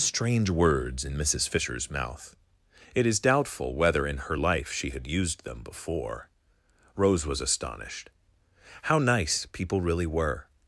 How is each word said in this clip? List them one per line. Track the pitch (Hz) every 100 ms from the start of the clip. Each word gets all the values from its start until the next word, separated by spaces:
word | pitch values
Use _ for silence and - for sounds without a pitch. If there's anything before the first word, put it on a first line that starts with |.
Strange | - - 117 120 98
words | 85 85 69 62 64
in | 69
Missus | 71 76 78
Fisher's | - 85 - 62 -
mouth. | 71 62 64 - - _ _ _ - -
It | 127
is | 117 110
doubtful | 131 139 135 - 64
whether | 64 85 73 71
in | 69
her | -
life | 76 80 80 -
she | - 71
had | 67 64
used | 95 85 -
them | - 58
before. | - - - 82 55 57 - _ _ _ _ _ _
Rose | - 98 90 73
was | 67
astonished. | 64 - 65 52 53 - - _ _ _ _ _ - -
How | - 156
nice | 127 120 90 - -
people | - 92 98
really | 87 85 82
were. | 80 78 62 - _